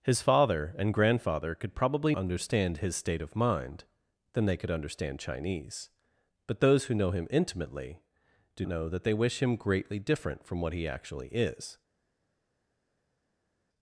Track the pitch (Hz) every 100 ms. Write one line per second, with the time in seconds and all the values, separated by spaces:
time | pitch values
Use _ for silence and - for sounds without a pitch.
0 | - 123 - 135 135 80 78 - 101 104
1 | 107 120 - 78 80 85 92 - 131 147
2 | 156 117 92 90 - 113 92 80 98 -
3 | - 82 76 107 120 85 64 80 - _
4 | _ _ _ - 104 87 90 82 71 -
5 | 76 67 - 64 82 90 67 - - _
6 | _ _ _ _ - 113 135 139 - 110
7 | 95 95 82 147 175 92 78 69 65 85
8 | _ _ _ _ _ - 92 85 82 90
9 | 113 107 120 - 127 113 101 95 - 104
10 | 104 151 - 69 - 90 85 85 80 64
11 | - 71 64 120 101 - - - _ _
12 | _ _ _ _ _ _ _ _ _ _
13 | _ _ _ _ _ _ _ _